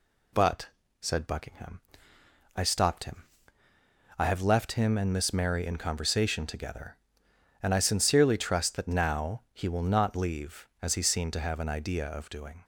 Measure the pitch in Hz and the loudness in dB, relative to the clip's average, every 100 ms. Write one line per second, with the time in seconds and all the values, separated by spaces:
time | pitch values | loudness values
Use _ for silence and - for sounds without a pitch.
0 | _ _ _ - 92 - - _ _ _ | _ _ _ 2 2 2 -12 _ _ _
1 | - 85 78 78 - - - 101 _ - | -4 -4 -2 -6 -6 -16 -16 -16 _ -20
2 | - - - _ _ - 90 - 90 - | -20 -20 -20 _ _ -2 0 2 2 2
3 | - - - _ - _ _ _ _ _ | -12 -14 -20 _ -20 _ _ _ _ _
4 | _ - 92 92 95 113 - - 110 107 | _ -2 0 2 4 4 4 2 2 4
5 | 98 92 - 92 90 87 87 85 - 78 | 2 2 2 2 2 0 -2 -4 -4 -2
6 | - 110 107 - 78 - 71 - - - | 0 2 2 0 -6 -8 -10 -10 -14 -16
7 | _ _ _ _ _ _ 98 95 - 101 | _ _ _ _ _ _ 2 2 2 2
8 | - 143 143 110 - 87 - - 90 87 | 4 6 6 4 0 0 0 -4 -2 0
9 | 82 76 78 113 _ - 92 87 87 107 | 0 0 -4 -8 _ -6 -2 0 2 2
10 | 104 90 92 78 73 - - _ 87 - | 2 0 -2 -4 -8 -14 -20 _ -4 0
11 | 87 - 82 82 82 80 78 76 76 87 | 0 0 -2 -2 -4 -4 -4 -4 -4 -4
12 | 73 76 - 73 71 82 | -4 -8 -10 -12 -12 -16